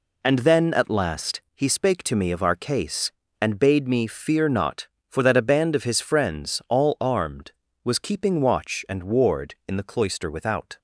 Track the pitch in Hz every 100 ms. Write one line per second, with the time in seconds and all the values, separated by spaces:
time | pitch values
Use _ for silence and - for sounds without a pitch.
0 | _ _ 131 131 131 165 165 - 117 107
1 | 87 78 - - _ _ 135 - 196 185
2 | - 113 90 87 92 87 - 135 76 -
3 | - _ _ _ 107 101 139 147 127 123
4 | 113 - - 156 156 117 73 - - _
5 | _ - 127 127 113 147 165 151 120 113
6 | - 156 117 76 71 - - 123 147 -
7 | 131 117 80 71 - _ _ _ 120 120
8 | - 208 202 170 131 85 - - - 98
9 | 90 120 120 73 71 - - 95 98 -
10 | 101 - 82 78 110 95 - -